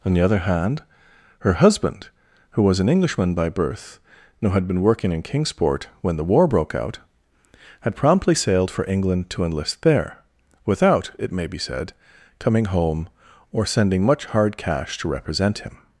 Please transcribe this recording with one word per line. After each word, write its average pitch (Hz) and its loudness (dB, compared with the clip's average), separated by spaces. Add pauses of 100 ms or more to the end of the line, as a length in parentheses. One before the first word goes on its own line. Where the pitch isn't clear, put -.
On 95 0
the 87 4
other 98 4
hand, 92 -2 (580)
her 95 2
husband, 170 2 (420)
who 113 0
was 95 4
an 98 2
Englishman 143 0
by 85 0
birth - -4 (400)
and 107 0
who 92 0
had 95 0
been 90 -2
working 104 2
in 80 -2
Kingsport 85 -2 (140)
when 85 -2
the 80 -4
war 151 4
broke 87 0
out, 60 -6 (800)
had 104 -4
promptly 170 2
sailed 92 0
for - -4
England 95 0
to - -4
enlist 80 -4
there, 143 0 (420)
without, 110 2
it - -6
may 90 -4
be 92 -10
said, - -8 (460)
coming 113 2
home 82 -2 (420)
or 107 -2
sending 95 2
much 135 0
hard 107 0
cash - -6
to - -6
represent 82 -2
him. - -16 (180)